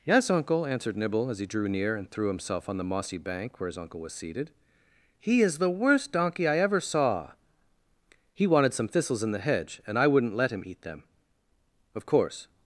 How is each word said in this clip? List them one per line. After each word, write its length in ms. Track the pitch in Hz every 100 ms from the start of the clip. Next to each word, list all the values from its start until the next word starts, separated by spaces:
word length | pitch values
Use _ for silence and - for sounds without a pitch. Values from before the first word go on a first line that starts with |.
"Yes, 280 | - 233 254
Uncle!" 340 | 180 147 165
answered 320 | 151 127 113 104
Nibble, 320 | 107 110 127
as 100 | 101
he 60 |
drew 240 | 98 107 101
near, 260 | 95 104
and 140 | 110 95
threw 180 | - 104
himself 400 | 92 - 90 -
on 100 | 95
the 60 |
mossy 360 | 92 95 95 90
bank 400 | 82 90 104 -
where 80 | 90
his 100 | 82
uncle 220 | 82 85
was 140 | 80
seated, 360 | - 82 82 156 _ _ _ _ _ _ _
"he 220 | - 240
is 180 | 202 151
the 100 | 185
worst 420 | 180 262 277 -
donkey 360 | 175 175 175 160
I 100 | 156
ever 240 | 196 196
saw! 520 | - 156 135 92 71 - _ _ _ _ _ _ _ _ _
he 140 | - 196
wanted 260 | 156 135
some 140 | - 110
thistles 340 | 175 - 117
in 80 | 110
the 160 | 104
hedge, 340 | 135 110 80 -
and 140 | - 110
I 80 | 143
wouldn't 280 | 139 120
let 160 | 104 127
him 120 | 101
eat 160 | 92 90
them, 220 | 87 76 _ _ _ _ _ _ _ _ _
of 140 | 110 -
course. 400 | 147 85 - - _